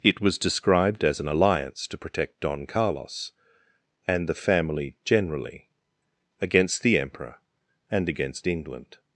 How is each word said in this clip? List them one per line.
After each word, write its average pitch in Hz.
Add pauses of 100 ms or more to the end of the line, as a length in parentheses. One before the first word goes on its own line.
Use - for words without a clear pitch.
It 98
was 101
described 95
as 76
an 76
alliance 76
to -
protect -
Don 71
Carlos, 95 (760)
and 87
the 82
family 78 (100)
generally, 78 (720)
against 92
the 113
Emperor 69 (500)
and 92
against 69
England. 73 (180)